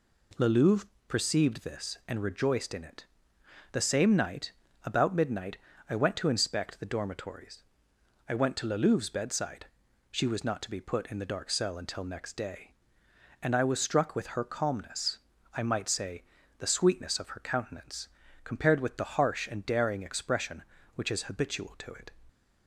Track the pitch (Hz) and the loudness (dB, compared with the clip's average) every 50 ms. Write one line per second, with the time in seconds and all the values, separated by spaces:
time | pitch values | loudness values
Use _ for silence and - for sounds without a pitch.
0 | _ _ _ _ _ _ - - 127 117 113 120 135 185 214 202 - - _ _ | _ _ _ _ _ _ 0 2 4 6 8 8 8 8 6 4 0 -8 _ _
1 | _ _ - 156 - - - 156 156 135 107 - - - 73 - - - - - | _ _ -2 -2 0 2 4 4 4 4 2 -2 -10 -10 -10 -8 -10 -10 -10 -12
2 | _ - 127 107 101 101 92 - 131 135 135 113 - - - 90 82 80 _ - | _ -6 -4 -2 -2 -4 -2 0 2 2 2 0 -2 -6 -8 -10 -10 -12 _ -20
3 | - _ _ _ _ _ _ _ _ - - - - _ - 120 - - - 135 | -20 _ _ _ _ _ _ _ _ -20 -20 -20 -20 _ -2 0 0 2 4 6
4 | 170 220 214 165 110 87 95 - - - _ _ _ _ _ _ - 123 104 113 | 8 8 8 6 4 2 -2 -8 -10 -10 _ _ _ _ _ _ -8 0 4 4
5 | 139 - 190 165 160 139 113 95 92 95 - - - - - - - - 120 107 | 4 4 4 2 2 2 0 -4 -4 -6 -10 -12 -18 -20 -20 -20 -8 -4 0 2
6 | 131 180 - - - 160 123 110 - - - 107 95 - - _ - 101 - 110 | 2 2 2 2 0 2 2 2 0 0 0 -4 -4 -4 -10 _ -8 -4 -2 -2
7 | 104 98 92 - - 98 92 - - - - - _ _ _ _ _ _ _ _ | -2 -4 -6 -8 -10 -12 -12 -12 -16 -18 -20 -20 _ _ _ _ _ _ _ _
8 | _ _ _ _ _ - 123 113 135 131 123 - - 113 104 101 123 214 233 160 | _ _ _ _ _ -4 0 0 0 0 0 -4 -4 -2 0 4 4 6 4 4
9 | 107 - - 98 107 123 - - 107 82 - - - - _ _ _ _ _ _ | 2 -2 -4 -4 -4 -4 -4 -4 -4 -6 -8 -16 -18 -20 _ _ _ _ _ _
10 | _ _ - - - 120 113 104 - 117 101 - - - 107 92 - - - 110 | _ _ -2 0 0 0 0 0 -2 -2 -4 -4 -6 -8 -8 -10 -4 -2 -2 -2
11 | - - 107 101 98 - 104 90 - - - - 113 98 87 87 90 - - 104 | -2 -4 -6 -6 -4 -4 -4 -6 -4 -4 -4 -2 -2 -4 -4 -6 -10 -8 -8 -8
12 | 92 90 90 87 - - - - 107 98 92 - - - _ _ _ _ _ _ | -6 -6 -8 -8 -10 -12 -8 -6 -6 -6 -8 -10 -16 -20 _ _ _ _ _ _
13 | _ _ _ _ - - - _ - 123 120 123 131 131 135 - - - - 151 | _ _ _ _ -20 -20 -20 _ -2 0 2 4 4 2 2 0 0 2 4 2
14 | 160 - - 117 - - - - 120 - - - 151 151 135 104 92 - - - | 2 2 -4 -6 -6 -4 -4 -4 -4 -4 -4 -2 -2 0 0 -2 -6 -8 -10 -4
15 | - - - - _ _ _ _ _ _ - - 117 117 113 107 95 - - - | -4 -4 -4 -6 _ _ _ _ _ _ -6 -4 0 0 0 0 0 -2 -2 -2
16 | 101 92 87 87 _ _ _ _ _ _ _ _ - - - - - 90 - - | -2 -6 -8 -12 _ _ _ _ _ _ _ _ -2 -2 0 6 6 4 4 4
17 | - - - - 90 - - - _ - - 127 117 - - 85 - - - - | -4 -4 -4 -4 -4 -8 -12 -12 _ -2 -2 -2 -2 -4 -14 -16 -14 -12 -12 -12
18 | - - _ _ - - - - - - 113 - - 156 156 143 127 117 - - | -12 -14 _ _ -20 -20 -20 -18 -10 -8 -6 2 4 4 4 4 2 -4 -4 -4
19 | 92 - - - 143 117 - - - - 117 107 98 - 117 117 120 110 104 98 | -8 -2 2 2 2 2 2 -2 -8 -6 -8 -6 -2 0 2 2 2 2 0 -4
20 | 98 - - - - - 127 113 - - 82 80 - _ - - - - _ - | -8 -8 -8 -8 -2 0 -2 0 0 -6 -8 -14 -16 _ -20 -20 -20 -12 _ -6
21 | 110 - 113 - - - 98 - 143 - - - 95 92 - - - - - - | -4 -2 -2 -4 -4 -6 -4 -4 -2 -2 -2 -8 -8 -10 -12 -14 -14 -14 -14 -14
22 | - - - - - - _ _ _ _ _ _ _ | -16 -18 -20 -20 -20 -20 _ _ _ _ _ _ _